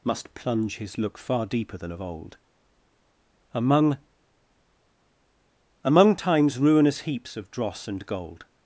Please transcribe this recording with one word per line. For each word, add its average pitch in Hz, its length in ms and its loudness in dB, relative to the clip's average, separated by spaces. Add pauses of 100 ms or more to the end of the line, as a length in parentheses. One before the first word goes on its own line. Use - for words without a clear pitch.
Must - 300 -6
plunge 110 440 -4
his 104 200 -10
look 107 200 -4
far 120 280 -4
deeper 107 320 -6
than 85 140 -8
of 87 100 -10
old 85 360 -10 (1160)
Among 139 440 2 (1900)
Among 180 320 6
time's 147 420 2
ruinous 147 440 4
heaps - 360 -8
of 101 140 -12
dross 107 360 -6
and 98 180 -8
gold. 87 400 -8 (200)